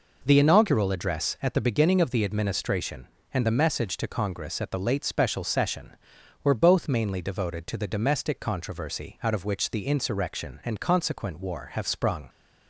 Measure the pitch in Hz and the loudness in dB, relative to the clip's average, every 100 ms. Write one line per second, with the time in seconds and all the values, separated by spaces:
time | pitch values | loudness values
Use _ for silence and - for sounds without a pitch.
0 | _ _ 127 143 147 185 214 123 98 95 | _ _ 4 6 8 6 6 2 2 0
1 | 95 80 - - 135 131 117 110 160 185 | -2 -2 -4 -4 -2 0 0 2 4 4
2 | 151 117 101 107 104 92 - 95 - - | 2 2 0 0 0 -2 -2 -2 -2 -10
3 | - _ _ 131 113 117 156 - 104 - | -16 _ _ 0 2 2 2 0 -4 -4
4 | - - 104 87 76 - 104 95 101 139 | -6 -2 -2 -4 -8 -6 -4 -2 -2 -2
5 | - - 127 - - 131 110 - 60 - | -2 0 0 0 -2 -2 -2 -4 -12 -20
6 | _ - - _ 143 120 165 180 - 120 | _ -20 -20 _ 0 4 6 6 4 0
7 | 107 95 87 92 90 82 82 107 101 101 | 0 -2 -4 -2 -4 -4 -6 -6 -2 0
8 | 120 147 - - - 92 - 87 76 - | 0 0 -2 -4 -2 -4 -6 -6 -6 -6
9 | 82 - 113 107 98 101 - 110 98 143 | -10 -4 -2 0 -2 -2 -2 -4 0 -2
10 | - 98 87 - 73 65 - 107 - 180 | 0 -2 -2 -4 -10 -8 -6 -4 0 0
11 | - - 98 80 92 78 - - - - | 0 -4 -6 -4 -6 -6 -6 -6 -6 -2
12 | 113 82 67 _ _ _ | -2 -2 -8 _ _ _